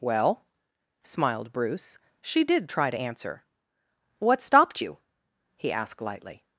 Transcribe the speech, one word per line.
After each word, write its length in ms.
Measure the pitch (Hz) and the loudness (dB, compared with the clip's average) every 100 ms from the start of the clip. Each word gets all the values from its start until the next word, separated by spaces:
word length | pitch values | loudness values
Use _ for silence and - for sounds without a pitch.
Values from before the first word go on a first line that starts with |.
"Well," 420 | 120 110 123 226 _ _ _ _ _ _ | 0 2 2 0 _ _ _ _ _ _
smiled 500 | - - 139 113 113 | -8 0 0 0 -6
Bruce. 440 | 123 117 - - - _ _ | -4 -2 -2 -8 -10 _ _
She 220 | - 320 | -2 0
did 240 | 311 349 170 | 2 0 0
try 220 | - 143 | 0 0
to 100 | |
answer. 480 | 117 127 113 92 71 _ _ _ _ _ _ _ _ | 0 -6 -6 -10 -10 _ _ _ _ _ _ _ _
"What 220 | 220 254 | 0 2
stopped 400 | - 277 330 - | 6 6 6 -2
you?" 200 | 92 - _ _ _ _ _ _ | -6 -8 _ _ _ _ _ _
he 160 | - | -4
asked 300 | 98 107 - | -4 -6 -6
lightly. 420 | 110 101 95 - _ | -8 -8 -14 -20 _